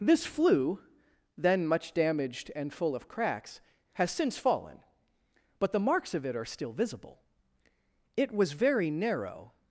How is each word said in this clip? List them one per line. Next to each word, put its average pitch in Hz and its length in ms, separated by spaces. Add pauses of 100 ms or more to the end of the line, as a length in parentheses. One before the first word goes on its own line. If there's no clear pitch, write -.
This 311 220
flue, 190 540 (580)
then 175 300
much 160 260
damaged 151 600
and 143 180
full 156 220
of 120 120
cracks, 151 540 (320)
has 180 160
since 294 260
fallen, 98 440 (800)
but 196 140
the 214 60
marks - 360
of 139 100
it 127 100
are 113 80
still 117 300
visible. 156 480 (960)
It 262 140
was 196 220
very 214 360
narrow. 123 640 (160)